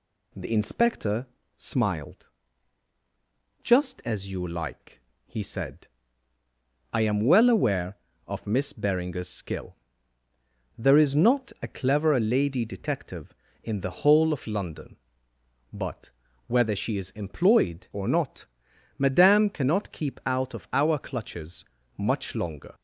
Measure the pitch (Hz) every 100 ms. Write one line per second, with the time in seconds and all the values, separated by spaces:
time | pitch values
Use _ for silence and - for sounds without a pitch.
0 | _ _ _ 98 - 110 104 - - -
1 | 104 107 131 _ _ _ - 131 107 82
2 | 73 - - _ _ _ _ _ _ _
3 | _ _ _ _ _ _ - 247 294 -
4 | 120 104 98 95 87 85 76 - - -
5 | _ _ _ 113 101 - 73 65 - _
6 | _ _ _ _ _ _ _ _ _ 113
7 | 110 104 113 190 247 226 120 95 90 -
8 | _ _ - 98 - 120 143 - 101 92
9 | 90 90 90 - - 87 - _ _ _
10 | _ _ _ _ _ _ _ - 123 147
11 | 147 143 196 269 - - - - 127 147
12 | 156 135 107 131 143 131 113 120 - 135
13 | - 87 78 _ _ _ - 104 90 -
14 | 147 156 160 151 - 107 90 78 76 -
15 | _ _ _ _ _ _ _ 101 95 -
16 | - _ _ _ _ 120 110 104 - 101
17 | 92 - 98 - 180 233 95 82 - 104
18 | 98 160 147 - - _ _ _ _ -
19 | 139 135 190 208 214 - 127 185 - -
20 | 143 - - 131 131 107 - 131 156 151
21 | - 127 - 87 80 - - _ _ -
22 | 104 139 - 113 87 76 - -